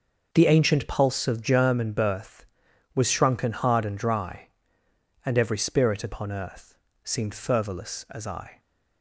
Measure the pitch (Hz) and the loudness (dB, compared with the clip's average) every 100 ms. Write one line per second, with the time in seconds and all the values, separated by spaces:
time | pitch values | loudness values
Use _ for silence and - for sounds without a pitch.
0 | _ _ _ 165 160 160 151 147 - - | _ _ _ 4 6 6 4 0 -2 2
1 | 135 - - 117 113 127 127 123 113 107 | 2 2 -4 -4 2 2 4 2 -2 0
2 | 107 95 - - - _ _ _ _ - | 0 -2 -8 -20 -20 _ _ _ _ 0
3 | 123 - 139 123 123 - 127 117 107 101 | 0 2 2 2 -2 -2 0 2 0 -4
4 | 117 110 87 - - _ _ _ _ _ | -2 -2 -4 -12 -20 _ _ _ _ _
5 | _ _ - 120 110 107 - - 120 101 | _ _ 0 0 2 -2 0 2 2 0
6 | 101 - 101 101 90 - - _ _ _ | -6 -8 -6 -6 -8 -12 -20 _ _ _
7 | - - 107 - - 120 104 90 107 - | -8 -4 -4 -6 0 0 0 -6 -8 -12
8 | - - 107 85 - - _ _ _ _ | -12 -12 -10 -10 -12 -20 _ _ _ _